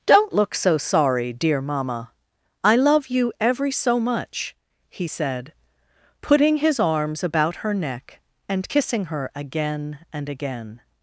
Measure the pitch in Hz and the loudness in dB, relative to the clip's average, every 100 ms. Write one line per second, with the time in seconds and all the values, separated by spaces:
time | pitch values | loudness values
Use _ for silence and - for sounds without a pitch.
0 | - 415 427 190 208 - 190 156 - 175 | 8 6 6 0 0 0 2 2 2 2
1 | 143 127 123 120 165 139 139 143 131 120 | 4 0 -2 -2 0 0 -2 -4 -4 -6
2 | 117 _ _ _ _ _ 208 233 277 302 | -10 _ _ _ _ _ 2 4 4 2
3 | - 254 240 - 226 254 277 - 247 240 | 2 -2 -2 0 0 0 -2 -2 0 0
4 | 233 226 - - - _ _ _ _ - | 0 -2 -6 -10 -10 _ _ _ _ -8
5 | 175 - 143 127 127 _ _ _ _ _ | -8 -2 -4 -4 -8 _ _ _ _ _
6 | _ _ - 285 302 302 311 277 175 156 | _ _ 2 4 4 4 2 2 2 2
7 | 151 156 165 160 156 - 214 202 151 123 | -2 -4 -2 0 0 -2 -4 -2 -4 -6
8 | - - _ _ - 190 185 294 - 220 | -12 -20 _ _ -4 -4 0 -2 0 -4
9 | 160 156 135 143 143 156 151 151 147 147 | -4 -4 -6 -8 -6 -4 -2 -4 -6 -10
10 | - 147 143 139 139 123 110 117 _ _ | -10 -8 -8 -6 -6 -6 -10 -14 _ _